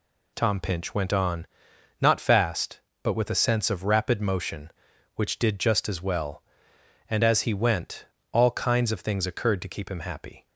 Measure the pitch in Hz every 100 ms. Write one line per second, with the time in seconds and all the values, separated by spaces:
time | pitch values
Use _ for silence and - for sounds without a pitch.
0 | _ _ _ - 113 98 - 85 - 104
1 | 95 101 92 85 82 _ _ _ _ _
2 | 139 147 - 113 85 85 - - _ _
3 | - 101 104 95 - 110 - 92 98 107
4 | - 110 101 95 - 78 76 _ _ _
5 | _ - 107 - 110 101 113 107 - 87
6 | 95 87 73 71 _ _ _ _ _ _
7 | _ 107 113 113 - 101 117 98 - -
8 | - _ _ 117 123 - 127 123 117 107
9 | - 98 87 - 120 98 95 - 95 90
10 | 90 76 - - _